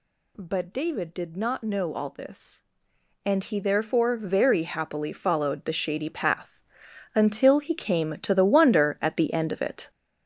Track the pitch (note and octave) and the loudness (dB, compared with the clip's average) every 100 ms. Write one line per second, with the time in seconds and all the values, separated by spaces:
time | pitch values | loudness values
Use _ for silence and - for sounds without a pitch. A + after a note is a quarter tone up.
0 | _ _ _ - E3+ F#3+ F3 C4 E4+ C#4 | _ _ _ -18 -4 -4 -4 -4 -2 -2
1 | E3 - E3+ E3 A3+ B3+ A3 G3+ F3 C3+ | -6 -6 -6 -4 -4 -2 -2 -2 -2 -4
2 | C#3 - - G3 - - _ _ _ _ | -6 -8 -12 -6 -6 -6 _ _ _ _
3 | _ _ G3+ G3 - G#3 G3 G3+ A3 A#3+ | _ _ -2 -2 -2 -4 0 -2 0 0
4 | A#3 A#3 G3+ F#3+ C4 F#3+ E3 D#3+ D#3+ D3+ | 0 -2 0 2 4 2 -2 -6 -6 -6
5 | D3+ - F#3+ D#3+ C#3+ D3 - D#3 - D3+ | -6 -4 0 0 0 -2 -4 -4 -4 -4
6 | D#3 - D#3 - - _ _ _ - - | -6 -2 -2 -2 -8 _ _ _ -20 -20
7 | - A3 G#3+ G#3+ C4 C#4+ C#4+ D#4+ - E3+ | -4 2 2 6 4 4 0 -6 -2 -2
8 | D#3 D#3+ - F#3+ F#3+ C#4+ D4+ E3+ D3 - | -2 -4 0 4 6 6 6 6 2 0
9 | D#3 - D#3+ D#3+ D#3+ - - - - _ | -2 0 0 0 -2 -4 -6 -6 -14 _
10 | _ _ | _ _